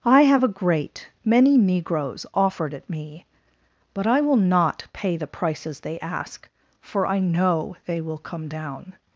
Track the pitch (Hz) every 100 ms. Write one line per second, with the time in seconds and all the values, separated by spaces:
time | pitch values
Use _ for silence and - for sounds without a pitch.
0 | 240 269 285 269 247 - 180 160 - -
1 | - _ 220 233 262 277 190 180 160 160
2 | 139 - - 185 196 - 156 139 - 160
3 | 151 156 _ _ _ _ _ _ _ -
4 | 202 269 294 262 185 180 165 - - -
5 | 190 170 160 - 170 151 160 147 156 165
6 | 165 170 - - - _ _ _ - 202
7 | 185 196 185 170 185 165 151 165 - 170
8 | 160 156 - 165 156 156 156 135 185 -
9 | _